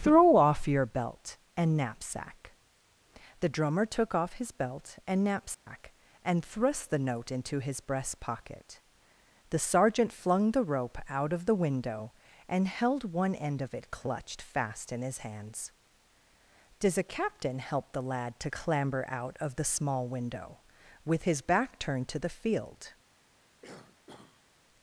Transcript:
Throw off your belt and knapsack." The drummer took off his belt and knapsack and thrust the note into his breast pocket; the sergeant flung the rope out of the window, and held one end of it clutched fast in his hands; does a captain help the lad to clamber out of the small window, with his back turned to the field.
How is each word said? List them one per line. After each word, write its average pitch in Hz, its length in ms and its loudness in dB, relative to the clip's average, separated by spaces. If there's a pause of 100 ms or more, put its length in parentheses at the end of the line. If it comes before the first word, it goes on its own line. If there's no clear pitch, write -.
Throw 320 340 10
off 151 320 6
your 139 200 4
belt - 500 -6 (180)
and 160 220 4
knapsack." - 760 -6 (880)
The 175 100 2
drummer 156 360 2
took 220 300 0
off 170 180 0
his - 180 -8
belt 131 540 -8
and 190 180 2
knapsack - 680 -4 (320)
and 175 180 2
thrust - 460 -2
the 156 80 0
note 123 340 -4
into 131 280 -4
his 135 220 -6
breast - 380 -6
pocket; - 600 -10 (720)
the 165 80 2
sergeant 202 520 4
flung 202 420 2
the 269 100 2
rope 135 340 -2 (100)
out 143 240 -2
of 175 140 -2
the 220 80 4
window, 127 600 0 (340)
and 185 200 2
held 240 460 0
one 185 220 0
end 143 260 -4
of 131 140 -6
it - 160 -12
clutched - 500 -6
fast - 500 -4
in 123 120 -6
his 127 160 -6
hands; 107 520 -10 (1080)
does 190 180 2
a 190 60 0
captain 156 560 -4
help - 340 -4
the 135 80 -4
lad 123 380 -4
to 151 100 -6
clamber 139 580 0
out 131 320 -8
of 147 160 -4
the 156 80 -4
small 135 440 -2
window, 120 540 -8 (440)
with 160 200 0
his 151 180 2
back 208 340 0
turned 131 300 -2
to - 100 -8
the 143 100 -4
field. - 680 -6 (1900)